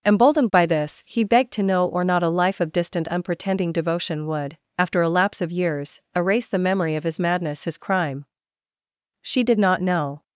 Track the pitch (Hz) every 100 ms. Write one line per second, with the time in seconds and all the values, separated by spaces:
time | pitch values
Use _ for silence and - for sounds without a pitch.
0 | 208 208 254 311 233 180 170 156 151 -
1 | _ 233 208 233 254 - 196 185 180 180
2 | 180 180 165 175 180 - 160 175 170 180
3 | 160 175 180 170 196 190 175 165 165 170
4 | - 151 151 156 143 143 _ - 180 180
5 | 165 175 202 - 165 175 175 147 143 -
6 | _ 180 175 220 - 185 185 196 165 156
7 | 165 160 175 175 165 147 - - - 190
8 | 156 135 143 _ _ _ _ _ _ _
9 | _ _ - 254 247 220 190 185 185 180
10 | 143 151 _